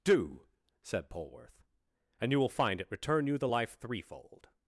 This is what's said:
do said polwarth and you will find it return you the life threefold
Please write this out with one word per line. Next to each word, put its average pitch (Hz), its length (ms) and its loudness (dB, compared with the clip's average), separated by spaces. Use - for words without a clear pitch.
do 85 440 2
said - 280 -6
polwarth - 540 -12
and 123 120 0
you 139 80 4
will 127 100 4
find 98 320 2
it - 100 -10
return 151 360 0
you 143 100 0
the 135 100 0
life 117 340 0
threefold - 720 -10